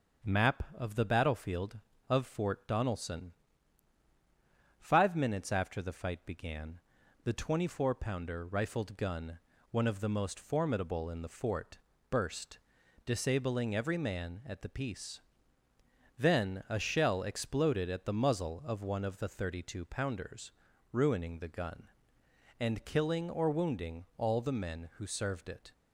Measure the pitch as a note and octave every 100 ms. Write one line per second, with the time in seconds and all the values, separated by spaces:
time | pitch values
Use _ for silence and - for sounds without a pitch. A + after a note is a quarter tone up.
0 | _ _ G#2+ G2 A#2+ - - - A#2 G#2+
1 | G2+ A2+ C#3+ A2+ - F2 G2+ G#2+ _ _
2 | - C3 B2+ - G2+ G2 - G#2+ B2+ G#2
3 | - E2+ F2+ - _ _ _ _ _ _
4 | _ _ _ _ _ _ _ _ - D#3
5 | G3 E3 C3 G2+ - G2 F#2 - F2+ -
6 | F#2 F2 - E2+ E2+ D#2 D#2 F2 _ _
7 | _ _ - A#2 - D#3+ F3 - C3+ B2
8 | A#2 F#2 E2+ E2+ F2 G2 A2 A#2+ G2+ G2+
9 | G2+ E2 E2 E2 _ _ _ A#2 A#2 G2
10 | G#2+ G#2 G2 - - D3 D#3+ G#2+ E2+ F2
11 | E2 E2 E2 - B2 F2 - - _ _
12 | _ B2 F2 - - - _ _ _ -
13 | - A#2 - C3+ C3 B2 A#2 G#2 C3 E3+
14 | C3 F2+ E2+ F2 - G2 - - C3 F#2+
15 | - - _ _ _ _ _ _ _ _
16 | _ - C#3+ D#3 F#2+ F#2+ - A2 - D#3+
17 | D3 F#2 F#2 - - C3+ D#3 G#2+ F2+ F2+
18 | - G#2 C#3 G2+ E2 E2 D3 A2 G2+ G2
19 | G2 F#2+ G2 - F#2+ F2+ - F#2+ F2 -
20 | C#3 G2+ - - - _ _ _ _ A#2
21 | D3 G#2 E2+ E2 E2+ - E2+ - - _
22 | _ _ _ _ - - A#2 A2+ - D3
23 | D#3 E3 E3+ D#3 D#3+ D3+ F3 G#2 E2 E2
24 | F2+ - A2+ A#2 B2+ B2 F2 D#2+ E2 -
25 | G#2 - G2+ F#2 - E2+ - _ _